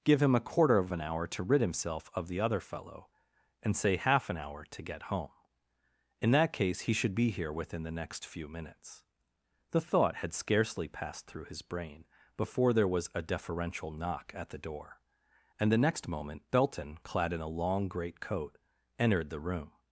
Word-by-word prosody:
"Give 150 -1 +7
him 140 -3 +7
a 120 - +5
quarter 150 -1 +5
of 90 -2 +1
an 85 -3 -2
hour 80 +2 -3
to 90 - -4
rid 140 +9 +5
himself 85 - -2
of 90 -2 -4
the 90 +1 -4
other 110 -4 +1
fellow, - - -12 0.5
and 105 -2 0
say 95 -4 +3
half 135 +3 +4
an 85 - -2
hour 75 0 -9
to - - -13
get - - -9
home. - - -4 0.9
In 115 - +4
that 160 +3 +6
case 95 -4 0
he 115 - +1
should 110 -2 +1
be 120 +2 +3
here 85 -7 -4
within 80 +1 -6
the 80 - -7
next 80 -1 -7
few 75 - -10
minutes." 80 0 -13 0.7
The - - +4
thought - - +3
had - - -5
scarcely 105 -6 +1
passed - - -9
through - - -12
his - - -9
brain 80 -3 -9 0.3
before 125 -1 +3
there 110 -4 +5
was 90 -2 -1
a - - -2
deferential 85 -1 -4
knock 85 +3 -6
at - - -8
the - - -10
door, 75 -2 -11 0.6
and 105 +1 +4
the 110 - +7
next 155 +6 +3
moment 75 -2 -7
Belton, 125 - +2
clad 85 -1 -1
in 85 -2 -3
a 80 - -6
long 90 +4 -1
great 85 -1 -6
coat, - - -5 0.4
entered 95 -10 +3
the - - -7
room. 85 -2 -5
90 Hz, 195 wpm, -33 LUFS, 80-110 Hz, 0.9 s, Give